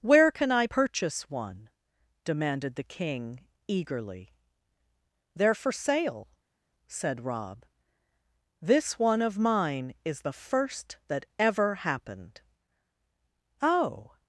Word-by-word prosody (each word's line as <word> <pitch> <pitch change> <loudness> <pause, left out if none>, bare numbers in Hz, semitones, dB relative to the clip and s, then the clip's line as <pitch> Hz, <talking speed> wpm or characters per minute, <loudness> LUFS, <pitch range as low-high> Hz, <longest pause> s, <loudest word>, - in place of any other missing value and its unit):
"Where 300 +7 +9
can 285 -3 0
I 240 -1 +5
purchase 235 - 0
one?" 110 -6 -9 0.5
demanded 140 -4 -2
the 140 - -6
king, 125 -8 -7 0.2
eagerly. 120 - -5 1.0
"They're 210 +5 +5
for 260 +5 -2
sale," 290 +5 -1 0.6
said 125 -3 -4
Rob. 115 -4 -7 1.0
"This 250 - +3
one 225 -1 +4
of 225 -3 -1
mine 155 - +1
is 155 -4 -5
the 145 - -5
first 265 - -3
that - - -4
ever 210 -2 +4
happened." 100 - -6 1.2
"Oh!" 335 +4 +1
170 Hz, 105 wpm, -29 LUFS, -, 1.2 s, Where